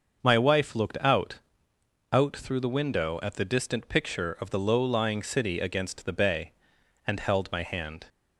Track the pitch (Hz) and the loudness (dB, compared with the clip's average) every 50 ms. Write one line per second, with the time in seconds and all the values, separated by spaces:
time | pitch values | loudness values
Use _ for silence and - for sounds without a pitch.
0 | _ _ _ _ - 123 120 113 123 139 151 151 139 - - 113 107 - - - | _ _ _ _ 4 6 6 8 6 6 4 4 2 0 -2 -2 -2 -2 -2 0
1 | - 139 131 101 - - - - _ _ _ _ _ _ _ _ _ _ _ _ | 4 4 4 4 2 -2 -10 -20 _ _ _ _ _ _ _ _ _ _ _ _
2 | _ _ - 127 143 143 - - - - 135 131 127 123 123 139 147 143 120 92 | _ _ 4 4 4 2 -2 -10 -8 -4 -4 -2 -2 -2 -2 -2 -2 0 0 0
3 | 80 80 82 85 - 101 - - 101 92 123 127 - - - 117 - _ - 156 | -2 -2 -4 -4 -6 -6 -4 -4 -4 -2 -2 -2 -2 -2 -6 -6 -6 _ -2 0
4 | - - - - 90 85 82 - - 92 - 98 98 104 113 123 127 127 120 110 | 0 0 -6 -4 -4 -4 -4 -8 -8 -4 -4 -2 2 2 2 2 2 0 0 0
5 | 110 110 107 107 98 - - 139 117 98 85 85 - 92 - 95 95 90 - - | 0 0 -2 -4 -6 -4 -4 -2 -2 -2 -2 -2 -4 -4 -4 -4 -6 -6 -10 -10
6 | - - 87 - 101 98 85 80 80 - _ _ _ _ _ _ _ _ _ _ | -10 -8 -2 0 0 0 0 -2 -6 -10 _ _ _ _ _ _ _ _ _ _
7 | _ - 104 95 - - 101 95 95 - - 87 85 - - 90 80 76 78 78 | _ -4 -4 -2 0 0 0 0 0 -2 -6 -6 -6 -6 -6 -6 -6 -8 -10 -14
8 | - - _ _ _ _ _ | -18 -20 _ _ _ _ _